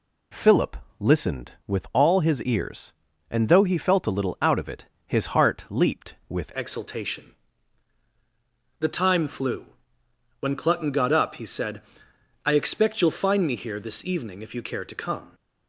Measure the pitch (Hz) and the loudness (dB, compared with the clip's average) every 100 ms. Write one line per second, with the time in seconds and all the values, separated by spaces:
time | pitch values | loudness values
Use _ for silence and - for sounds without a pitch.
0 | _ _ _ - 208 175 78 - - _ | _ _ _ 2 4 4 2 -6 -16 _
1 | 104 151 - 67 60 - - 98 - 120 | 2 4 2 -4 -10 -16 -4 -4 0 2
2 | 151 185 160 135 - 110 62 - - _ | 4 4 2 0 0 -2 -2 -8 -12 _
3 | _ _ _ 117 110 180 190 180 - 190 | _ _ _ -2 4 6 6 0 2 2
4 | - 98 95 - 160 120 - - - _ | 2 -2 -2 0 0 0 -2 -10 -14 _
5 | _ 117 - 160 131 - - 110 165 - | _ -2 0 2 2 0 -6 0 0 -2
6 | - - _ 90 82 131 123 123 104 117 | -14 -20 _ -8 -6 -8 -4 -4 -4 -8
7 | 101 - - _ _ _ _ _ _ _ | -6 -8 -12 _ _ _ _ _ _ _
8 | _ _ _ _ _ _ _ _ 156 - | _ _ _ _ _ _ _ _ -2 2
9 | 185 180 151 - 131 107 - _ _ _ | 2 2 -2 -2 -4 -4 -10 _ _ _
10 | _ _ _ _ 135 139 165 170 151 135 | _ _ _ _ -4 0 0 0 0 0
11 | 127 156 110 - 113 - 110 107 _ - | 2 2 0 -4 -4 -2 -4 -8 _ -20
12 | - _ _ _ - 147 - - 214 - | -20 _ _ _ 0 2 2 2 0 4
13 | 165 - 190 202 165 117 117 104 110 - | 0 2 0 2 0 -2 -6 -6 -2 -2
14 | 180 180 113 95 107 123 - 110 95 - | -2 -4 -6 -10 -8 -8 -6 -8 -8 -8
15 | - 120 - _ _ _ | -6 -8 -8 _ _ _